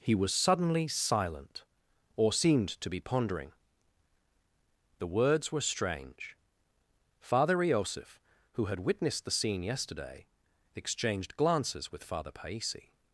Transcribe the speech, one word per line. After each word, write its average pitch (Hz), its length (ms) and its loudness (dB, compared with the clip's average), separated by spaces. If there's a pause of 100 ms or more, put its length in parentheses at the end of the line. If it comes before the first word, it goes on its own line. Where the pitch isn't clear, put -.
He 117 120 4
was 95 180 2
suddenly 170 540 2
silent 87 760 -2 (520)
or 110 180 4
seemed 135 360 4 (120)
to - 80 -6
be 87 100 -4
pondering. 98 520 -2 (1500)
The 95 80 -4
words 131 480 2
were 151 100 -2
strange. 71 760 -4 (840)
Father 151 380 4
Iosif, 135 600 0 (360)
who 113 120 0
had 98 140 -4
witnessed 156 460 -2
the - 60 -6
scene 101 300 -2
yesterday, 78 640 -8 (480)
exchanged 104 640 -4
glances 151 560 0
with 76 100 -12
Father 76 300 -6
Païssy. - 600 -10 (220)